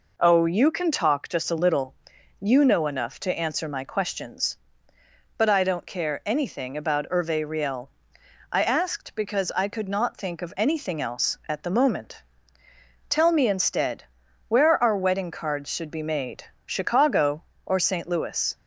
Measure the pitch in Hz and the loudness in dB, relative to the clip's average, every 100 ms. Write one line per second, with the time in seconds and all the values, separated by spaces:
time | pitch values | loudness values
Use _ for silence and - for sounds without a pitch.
0 | _ _ 175 170 165 185 294 311 359 - | _ _ 4 6 4 4 2 2 -2 2
1 | 165 143 - 165 - 165 175 151 131 _ | 2 0 -2 -4 -2 0 2 2 -2 _
2 | _ _ _ _ 202 262 277 185 151 139 | _ _ _ _ 2 4 6 4 0 -2
3 | 120 - 190 160 165 - 156 143 165 - | -4 -4 -4 -2 -4 -4 -6 -6 -4 -4
4 | 180 - 123 87 - - _ _ _ _ | -4 -6 -12 -6 -6 -6 _ _ _ _
5 | _ _ _ - 220 202 185 180 - 185 | _ _ _ 0 2 4 2 0 -4 -6
6 | 156 147 - 262 240 - 127 143 151 147 | -4 -4 -2 -2 -2 -4 -6 -4 0 -2
7 | 147 180 160 156 151 156 143 131 127 _ | 0 -2 0 -2 -2 -2 -2 -4 -10 _
8 | _ _ _ - - 180 208 277 359 - | _ _ _ -20 -4 -2 2 0 0 -6
9 | - - 208 202 180 - 202 226 190 202 | -8 -6 -2 -2 -2 -2 -2 -4 -4 -2
10 | 233 - 190 175 175 185 240 320 - 160 | -2 -4 -8 -6 -8 -2 0 0 -4 -4
11 | 120 123 - - - 151 170 202 262 151 | -4 -2 -4 -4 -6 -4 0 2 2 0
12 | 113 - _ _ _ _ _ - - _ | -8 -20 _ _ _ _ _ -20 -20 _
13 | _ - 330 330 240 190 - 170 135 - | _ 2 4 4 2 2 -2 -2 -2 -4
14 | - _ _ _ _ 233 311 320 240 202 | -14 _ _ _ _ 4 4 4 2 2
15 | 185 185 180 - 156 147 143 - 156 156 | 2 0 -4 -6 -4 -4 -4 -6 -6 -4
16 | 156 151 127 - - _ - - 185 240 | -2 -2 -4 -10 -18 _ -8 -4 0 4
17 | 294 196 147 151 _ _ - 185 - 180 | 4 4 2 0 _ _ -2 0 0 -4
18 | - 175 120 - - - | -2 -2 -2 -4 -6 -6